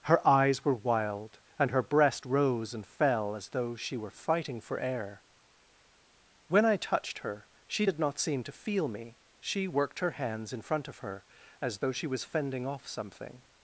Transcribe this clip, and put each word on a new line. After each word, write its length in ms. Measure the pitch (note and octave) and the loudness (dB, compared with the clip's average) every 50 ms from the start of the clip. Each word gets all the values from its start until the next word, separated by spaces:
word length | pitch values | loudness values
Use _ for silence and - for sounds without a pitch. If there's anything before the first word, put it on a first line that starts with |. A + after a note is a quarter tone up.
| - | 6
Her 200 | - D#3+ E3+ - | 6 4 6 8
eyes 380 | D3+ C#3 C3+ C3+ C#3 C3+ - - | 6 6 8 6 4 2 2 2
were 80 | D3 C3 | 0 0
wild, 640 | A2 G#2 A#2+ A#2 A2+ G#2+ G#2+ G#2 G2+ G#2+ G#2+ - - _ _ - - | 0 2 2 2 2 2 0 -2 -4 -8 -12 -16 -20 _ _ 0 0
and 100 | C#3+ B2 | 0 2
her 120 | A#2+ C3 A#2 | 2 0 0
breast 420 | - D3 D3+ D3+ C3+ - - - | 4 6 6 6 6 4 -2 -4
rose 500 | B2+ B2+ C#3 C#3+ C3+ B2 A2+ A2+ G#2+ A#2 | 0 2 4 4 4 2 0 -2 -6 -8
and 120 | A2 G2+ | -10 -10
fell 500 | - - - D3+ C#3 B2 A2+ G#2+ G2+ G#2 | -12 -2 2 2 2 4 2 0 -2 -4
as 140 | G#2+ - - | -6 -8 -6
though 260 | - C3 B2 A#2 A#2 | -4 -4 -2 -2 -6
she 220 | A2+ - - C#3 A#2 | -8 -8 -6 -6 -6
were 120 | G#2+ G2+ | -6 -8
fighting 500 | - - - - D#3+ E3+ D3+ - B2 A2+ | -12 -8 -2 0 0 0 -2 -6 -8 -10
for 200 | - - B2+ - | -6 -6 -4 -4
air. 420 | - B2+ C3 A#2+ G#2 G2 G2+ - _ _ _ _ _ _ _ _ _ _ _ _ _ _ _ _ _ _ _ _ _ _ _ _ _ _ | -2 -2 -4 -4 -6 -8 -10 -16 _ _ _ _ _ _ _ _ _ _ _ _ _ _ _ _ _ _ _ _ _ _ _ _ _ _
When 160 | D#3+ G3+ A3 | 4 4 6
I 140 | A3+ G#3+ - | 6 2 0
touched 420 | - - - - - - - - | 0 -2 -2 -2 -2 -6 -12 -8
her 260 | - A#2 G#2 G#2 - _ _ _ _ _ | -6 -6 -6 -6 -10 _ _ _ _ _
she 180 | - - | -2 0
did 180 | G#3+ G3 E3 D3+ | 0 0 2 0
not 200 | D#3 C#3+ C#3 - | -2 -2 -2 -2
seem 240 | - E3+ D3 B2+ | -2 -2 -2 -2
to 100 | A#2+ - | -4 -8
feel 360 | - - - A3 G#3 G3 D#3+ C3 | -12 -10 -6 -4 -2 -2 -2 -2
me; 280 | G#2+ A2 A2+ A#2 A2+ _ _ _ _ _ | -4 -8 -10 -14 -16 _ _ _ _ _
she 260 | - - - G3+ F#3+ | -10 -6 -4 -4 -4
worked 340 | F#3 C#3+ C#3 C#3+ C3 - - | 0 0 0 0 0 -2 -4
her 100 | F3+ F3 | -4 -4
hands 420 | - - C#3 A#2 A2 A2+ A2 G#2+ | -2 -2 -4 -2 -2 -4 -6 -8
in 80 | C3+ A2+ | -8 -10
front 280 | - - D#3 D3+ C#3 - | -4 -2 -4 -4 -4 -8
of 100 | C3 - | -12 -10
her, 240 | - G#2+ G2 G2+ _ _ - - - - - - | -8 -8 -8 -10 _ _ -20 -20 -20 -20 -10 -6
as 180 | D3 B2+ G#2+ - | -4 -4 -4 -2
though 140 | - C3 | -4 -4
she 140 | B2+ - - | -2 -4 -4
was 180 | C#3+ C3 B2 - | -4 -4 -4 -6
fending 420 | - - D#3 C#3+ C#3 C3 B2+ B2+ | -4 -4 -2 -2 -2 -4 -4 -4
off 200 | C3+ C#3+ C3 - | -6 -6 -8 -10
something. 560 | - - - G#2+ G2+ - - - - - B2+ _ _ _ _ | -12 -10 -10 -10 -10 -10 -14 -14 -14 -14 -18 _ _ _ _